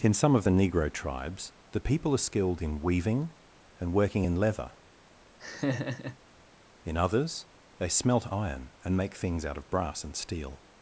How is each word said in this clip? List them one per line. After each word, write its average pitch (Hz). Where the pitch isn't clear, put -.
In 104
some 143
of 107
the 92
negro 87
tribes 71
the 104
people 147
are 127
skilled 92
in 76
weaving 90
and 87
working 101
in 87
leather, 95
in 78
others 107
they 92
smelt 123
iron 73
and 92
make 98
things 85
out 71
of -
brass 87
and 76
steel. 69